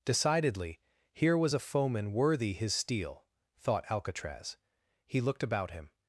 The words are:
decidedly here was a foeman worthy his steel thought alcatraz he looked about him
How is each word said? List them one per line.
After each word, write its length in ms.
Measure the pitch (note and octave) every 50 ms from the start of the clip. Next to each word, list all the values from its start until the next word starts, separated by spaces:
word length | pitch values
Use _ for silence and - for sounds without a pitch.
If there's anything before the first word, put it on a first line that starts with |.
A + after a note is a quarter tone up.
| _
decidedly 720 | - B2 - - D3+ D#3 E3 D#3 C3+ G2+ F#2+ F2 E2 E2 _ _ _ _ _ _ _ _
here 240 | - D#3 E3 E3+
was 160 | E3 E3 D3+
a 60 | C3+ C#3
foeman 540 | - - - C#3+ C#3 C3+ B2 G#2+ G#2 G#2
worthy 400 | G2+ A2+ C3+ D#3 D#3+ C3+ A#2 G#2
his 200 | F#2 E2+ A2+ G#2+
steel 520 | - - - - B2+ G#2 F2 C#2+ C2+ - _ _ _ _ _ _ _ _
thought 320 | - C3 A2 F#2 - -
alcatraz 680 | A2 G#2 - - F2+ - - D2+ C#2+ A#1 - - - _ _ _ _ _ _ _ _ _ _
he 140 | _ - C3
looked 220 | A#2+ C3 C3+ _
about 300 | - A2+ A2 G2+ F#2+ E2
him 180 | E2 E2 D2+ D2+ _ _ _